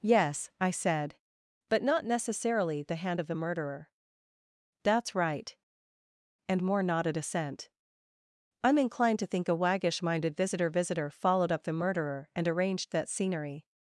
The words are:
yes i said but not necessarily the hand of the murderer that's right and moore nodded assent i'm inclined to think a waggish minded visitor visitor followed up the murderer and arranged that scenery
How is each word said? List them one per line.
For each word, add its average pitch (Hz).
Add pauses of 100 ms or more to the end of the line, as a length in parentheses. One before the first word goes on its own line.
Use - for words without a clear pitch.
yes 196 (100)
i 185
said 151 (540)
but -
not 277
necessarily 220
the 156
hand 175
of 156
the 165
murderer 156 (960)
that's 220
right 165 (920)
and 185
moore 196
nodded 165
assent 151 (920)
i'm 285
inclined 233
to 185
think 180
a 175
waggish 180
minded 165
visitor 180
visitor 165
followed 185
up 160
the 160
murderer 160
and 170
arranged 185
that 165
scenery 156 (140)